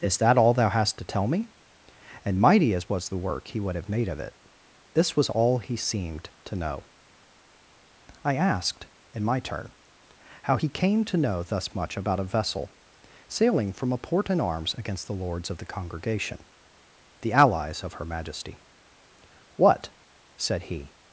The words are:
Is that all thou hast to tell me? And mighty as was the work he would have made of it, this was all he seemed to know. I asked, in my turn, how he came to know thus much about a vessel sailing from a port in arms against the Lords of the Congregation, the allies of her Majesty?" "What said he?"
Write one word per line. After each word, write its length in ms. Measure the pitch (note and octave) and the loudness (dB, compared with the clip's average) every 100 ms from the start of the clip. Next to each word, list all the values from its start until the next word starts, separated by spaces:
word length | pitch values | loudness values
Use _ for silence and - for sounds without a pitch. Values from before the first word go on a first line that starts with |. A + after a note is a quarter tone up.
Is 160 | G2 - | 0 4
that 200 | A2+ B2 | 6 8
all 160 | A#2 | 6
thou 160 | A#2+ G#2+ | 6 4
hast 280 | A2 A2 - | 4 0 -2
to 80 | |
tell 220 | - G#2 G#2 | -4 -2 0
me? 220 | F3+ A#3 - - - - - - - | 0 -4 -12 -20 -20 -20 -20 -20 -8
And 160 | G#2 F#2 | -2 4
mighty 320 | A#2 G#3 C3+ | 6 6 4
as 160 | F2+ - | 0 -2
was 200 | G2 - | -4 -2
the 80 | F#2+ | -4
work 320 | F#2 C#2 - | -4 -6 -6
he 100 | A2 | -6
would 160 | G2+ | -4
have 140 | F2 F2+ | -4 -4
made 200 | A2 G#2 | -2 -2
of 100 | D2 | -4
it, 140 | A1 - - - _ - - | -8 -12 -20 -20 _ -20 -2
this 220 | - F3+ | 0 2
was 140 | - C#3 | 2 0
all 300 | A2+ A#2 B2+ | 2 2 2
he 180 | G#2 A#2 | -2 -6
seemed 540 | - G#2+ E2+ D#2 - - | -4 -4 -4 -6 -12 -18
to 120 | - | -8
know. 280 | G2 D#2+ C#2 - - - - - - _ - _ - - - - - | -4 -4 -6 -10 -20 -20 -20 -20 -20 _ -20 _ -20 -20 -20 -20 -6
I 100 | D3 | -4
asked, 520 | C3+ F#3 G2 - - - _ _ | 0 0 0 -4 -8 -20 _ _
in 100 | A2+ | -4
my 160 | G#2+ C3 | -2 -2
turn, 320 | - D#2 - - _ _ - - - - | -2 -8 -10 -20 _ _ -20 -20 -20 -8
how 140 | - | -2
he 120 | C3 D3 | 0 0
came 380 | - F#3 G#3+ | 0 2 2
to 120 | G#3+ F3 | 2 2
know 260 | C3 F2+ | 2 0
thus 320 | F2 G2 - | -2 -4 -4
much 220 | G2 E2 - | -4 -4 -4
about 240 | G2+ F#2 | -2 -2
a 40 | |
vessel 480 | F#2+ A2+ G#2 - C#2+ - _ - - - - | 0 -2 -2 -6 -8 -14 _ -20 -20 -20 -12
sailing 400 | - A#3 F3 G2+ | 2 4 4 0
from 220 | F#2 B2+ | -2 -2
a 40 | B2+ | -2
port 340 | - F3 G3+ | 0 -2 2
in 100 | F3+ | 0
arms 320 | G2+ D#2+ D#2+ - | 0 -2 -4 -6
against 260 | G#2 F#2+ | -6 -8
the 80 | - | -6
Lords 380 | G2+ F#2 F2 F2 | -4 -4 -4 -4
of 80 | F2 | -8
the 60 | |
Congregation, 760 | F2 - F2 E2+ A2+ G#2+ - - - - - - - - - - | -8 -8 -8 -6 -2 -2 -4 -10 -16 -20 -20 -20 -20 -20 -20 -6
the 120 | A2+ | 0
allies 500 | A#2+ C#3 E2+ D2+ D#2+ | 6 6 4 -4 -8
of 120 | F2+ | -10
her 100 | - | -8
Majesty?" 560 | E2 E2 D#2 - - - - - - _ - - - - - - | -8 -6 -8 -10 -12 -16 -20 -20 -20 _ -20 -20 -20 -20 -18 4
"What 340 | F#3+ - - - _ _ _ | 4 4 -4 -18 _ _ _
said 280 | - - F2+ | -10 -4 -4
he?" 320 | - E2 C#2 - _ | -4 -8 -8 -18 _